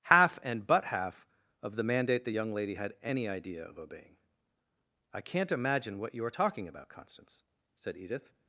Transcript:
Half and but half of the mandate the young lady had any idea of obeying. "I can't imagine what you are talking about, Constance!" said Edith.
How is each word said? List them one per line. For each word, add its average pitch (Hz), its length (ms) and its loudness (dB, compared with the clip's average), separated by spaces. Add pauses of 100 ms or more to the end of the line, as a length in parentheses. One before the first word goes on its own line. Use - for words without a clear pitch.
Half 175 400 8
and 117 220 -2
but 165 200 6
half 92 400 -4 (360)
of 104 140 -6
the 110 80 0
mandate 123 420 2
the 120 60 -2
young 110 240 -2
lady 104 220 -2
had 101 280 -6
any 131 260 -2
idea 90 380 -6
of 80 140 -14
obeying. 78 380 -16 (960)
"I 101 100 -6
can't 185 300 -2
imagine 131 460 0
what 104 160 -6
you 120 100 -4
are 117 80 -2
talking 185 380 -2
about, 73 220 -14
Constance!" - 560 -20 (320)
said 87 200 -10
Edith. 92 360 -10 (160)